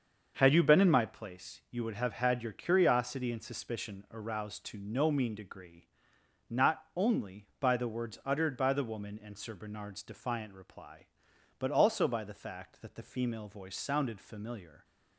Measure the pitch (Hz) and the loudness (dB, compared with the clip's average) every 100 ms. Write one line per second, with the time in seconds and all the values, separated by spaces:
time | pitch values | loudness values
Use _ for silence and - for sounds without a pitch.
0 | _ _ _ - 135 156 147 156 190 139 | _ _ _ 4 6 6 8 8 8 6
1 | 113 - 101 90 - - _ 120 113 107 | 2 -8 -12 -12 -16 -18 _ -4 -4 -2
2 | 120 - 123 123 113 - - 185 170 123 | -4 2 2 2 -4 -6 0 4 6 4
3 | 120 131 123 117 - 120 - 117 - 98 | 0 -4 -4 -4 -8 -12 -6 -6 -6 -10
4 | - 113 107 110 104 - - 101 101 117 | -12 -8 -6 -4 -6 -10 -12 -10 -4 0
5 | 156 143 120 107 98 95 87 85 _ _ | 2 2 0 -4 -10 -14 -16 -20 _ _
6 | _ _ _ _ _ 120 135 - _ - | _ _ _ _ _ 4 4 4 _ -2
7 | 220 180 101 98 101 _ 131 123 120 110 | 2 2 -2 -10 -18 _ 2 2 -2 -4
8 | 117 - 135 139 160 127 135 139 117 107 | -6 -8 -2 0 0 2 0 2 -2 -6
9 | 101 104 104 104 - 98 104 107 104 98 | -8 -10 -12 -12 -12 -10 -10 -8 -8 -10
10 | - 107 127 117 107 95 90 - 78 78 | -14 -8 -4 -4 -6 -14 -18 -16 -16 -18
11 | - _ _ _ _ _ 131 143 208 - | -20 _ _ _ _ _ 0 4 4 4
12 | 151 117 104 101 110 92 92 _ 110 - | 0 0 -4 -10 -10 -10 -14 _ -14 -12
13 | - 127 123 113 107 101 95 - - 143 | -8 -2 -2 -2 -8 -12 -10 -8 -2 0
14 | 131 101 - 107 107 117 85 73 _ _ | -2 -4 -12 -10 -8 -8 -12 -20 _ _
15 | _ | _